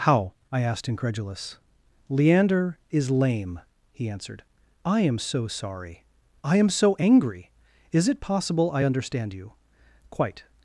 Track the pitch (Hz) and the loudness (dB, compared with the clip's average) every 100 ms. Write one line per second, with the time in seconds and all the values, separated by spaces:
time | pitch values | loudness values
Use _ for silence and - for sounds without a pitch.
0 | 156 131 92 _ _ 131 120 113 - 113 | 4 2 0 _ _ -2 -2 -2 -4 -4
1 | 120 113 98 98 - - _ _ _ _ | -4 -4 -8 -10 -14 -18 _ _ _ _
2 | _ 135 151 180 202 185 180 165 _ 156 | _ 2 4 6 4 2 -2 -8 _ -2
3 | 131 131 131 113 92 85 _ _ _ - | 0 2 2 0 -4 -10 _ _ _ -10
4 | 117 101 - 104 _ _ _ _ 175 220 | -8 -8 -12 -16 _ _ _ _ -2 2
5 | 175 113 - 135 113 - 101 95 87 82 | 2 0 -2 -4 -4 -8 -8 -10 -12 -16
6 | _ _ _ _ 143 190 208 - 208 196 | _ _ _ _ 0 2 2 4 2 4
7 | 180 254 127 90 - _ _ _ _ 165 | 6 6 4 -6 -18 _ _ _ _ 0
8 | 196 285 - 196 - 165 170 143 135 131 | 2 -2 -2 -4 0 0 0 2 0 0
9 | - 127 107 95 101 _ _ _ _ _ | -4 -6 -6 -10 -16 _ _ _ _ _
10 | _ - 120 - - _ | _ -4 -4 -4 -20 _